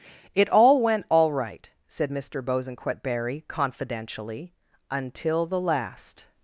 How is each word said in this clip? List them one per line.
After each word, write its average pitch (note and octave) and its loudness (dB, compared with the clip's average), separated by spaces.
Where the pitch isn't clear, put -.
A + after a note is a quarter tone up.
It G3 4
all B3+ 6
went A3 0
all D#3+ 4
right," A2+ -6
said C#3+ -2
Mister C#3 -4
Bosanquet B2+ -4
Barry B2 -4
confidentially, A#2+ -6
"until D#3+ -2
the F3+ -4
last. C#3+ -4